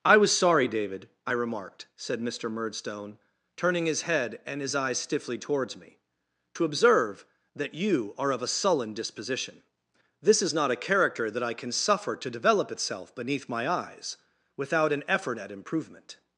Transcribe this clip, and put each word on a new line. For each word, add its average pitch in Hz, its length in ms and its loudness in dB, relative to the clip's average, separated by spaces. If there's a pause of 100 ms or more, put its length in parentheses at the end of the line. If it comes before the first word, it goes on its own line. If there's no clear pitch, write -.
'I 202 140 10
was 208 200 6
sorry, 165 300 6
David, 104 420 -4 (180)
I 123 60 -2
remarked,' 117 540 -4 (120)
said 117 240 -6
Mister 117 280 -6
Murdstone, 107 680 -8 (400)
turning 175 280 0
his 156 180 -2
head 127 420 0
and 143 160 -8
his 139 120 -4
eyes 131 240 0
stiffly 135 400 -4
towards 131 380 -4
me, 87 220 -20 (560)
'to - 100 -2
observe 147 640 4 (280)
that 135 200 -6
you 147 440 0
are 139 140 2
of 120 100 0
a 123 60 -4
sullen 131 460 2
disposition. 113 680 -6 (600)
This 208 200 6
is 165 120 -2
not 147 180 0
a 120 60 0
character 156 520 0
that 120 140 -4
I 117 100 -4
can 123 200 -8
suffer 156 420 0
to 131 160 -8
develop 160 400 2
itself 98 420 -8
beneath 127 360 -4
my 120 180 -2
eyes 117 480 -6 (400)
without 156 380 0
an 143 160 -2
effort 180 280 -2
at 98 140 -12
improvement. 101 640 -8 (240)